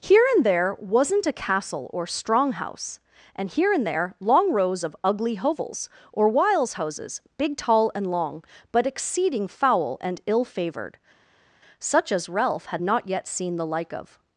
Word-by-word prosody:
Here 425 +5 +8
and 360 - +6
there 185 -1 +2
wasn't 275 - +2
a - - +3
castle 195 -6 -3
or 175 -1 -4
strong 245 +8 +1
house, - - -8 0.4
and 195 0 -6
here 365 +7 +3
and 330 - +2
there 175 +1 -2
long 300 - +5
rows 185 - +1
of 160 -2 -5
ugly 215 +4 0
hovels, 300 - -3 0.2
or 215 0 +3
whiles 295 - +3
houses, 155 -4 -6 0.2
big 290 +1 -1
tall 225 -4 +3
and 200 -2 -4
long, 165 -3 -3 0.3
but 235 +3 +3
exceeding 270 - -1
foul 260 +7 +1
and 180 -2 -5
ill 225 +4 +2
favoured, 175 -8 -7 0.8
such 315 -3 +2
as 175 -3 -1
Ralph 200 +5 -1
had 175 -1 -5
not 200 +3 0
yet 190 0 -4
seen 180 -2 -4
the 165 - -3
like 160 +1 -4
of. - - -11
210 Hz, 170 wpm, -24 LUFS, 180-275 Hz, 0.8 s, Here